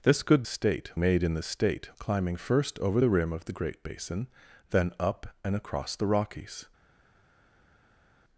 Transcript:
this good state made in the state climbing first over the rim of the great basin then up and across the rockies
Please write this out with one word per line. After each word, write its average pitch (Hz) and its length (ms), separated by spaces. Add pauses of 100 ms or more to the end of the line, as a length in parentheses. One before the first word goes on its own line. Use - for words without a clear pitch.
this 143 200
good 147 220
state - 540
made 90 240
in 82 120
the 78 80
state - 540
climbing 92 380
first 135 420
over 101 240
the 127 100
rim 85 240
of 82 120
the 98 80
great - 320
basin 90 420 (440)
then 87 280
up - 340 (120)
and 98 100
across - 400
the 104 120
rockies 104 600 (1700)